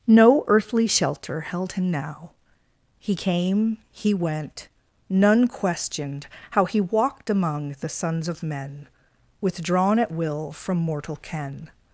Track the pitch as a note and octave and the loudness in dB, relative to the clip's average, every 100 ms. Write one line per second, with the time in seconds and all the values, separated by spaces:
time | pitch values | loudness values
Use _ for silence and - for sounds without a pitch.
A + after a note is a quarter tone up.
0 | - A3+ A3+ C#4+ - G#3+ - A3+ A3+ - | 8 8 8 6 4 2 2 -2 0 0
1 | C#3+ D3 - D3+ - F3 F#3 - F#3 D#3 | -2 -4 -8 -8 -6 -6 -4 -2 -2 -2
2 | D3 D3 E3 _ _ _ _ _ _ _ | -6 -12 -18 _ _ _ _ _ _ _
3 | - F#3+ G3 F3 F3+ G3+ A3+ A3 _ - | -4 -2 0 0 0 0 0 -2 _ -4
4 | G#3 G3 E3 D#3 D3+ - - _ _ _ | 0 0 -2 -4 -8 -14 -20 _ _ _
5 | _ F#3+ G#3 A3 B3 - F#3 E3+ - - | _ 4 6 6 2 0 -2 -2 -6 -8
6 | C#3+ C#3+ - - - - F3+ G#3+ F3+ A3 | -8 -8 -12 -20 -2 0 2 0 2 2
7 | C4 - - G3+ E3+ D3 C#3+ C#3 D#3+ - | 0 -2 -2 0 0 -2 -6 -6 -8 -4
8 | E3 E3 D#3+ D#3+ D#3+ C#3+ C#3 C#3+ - _ | -4 -2 -4 -6 -6 -6 -8 -14 -18 _
9 | _ _ _ _ F#3+ F3+ E3+ F3+ F#3+ A3 | _ _ _ _ -4 -4 -2 2 4 2
10 | A#3 E3 D#3+ D3 D3+ D#3 - F3+ E3 D3 | 0 -2 -4 -4 -8 -10 -4 -2 -2 -4
11 | D#3 D3+ - D#3+ C#3 C#3 D#3 _ _ | -8 -12 -8 -8 -8 -10 -16 _ _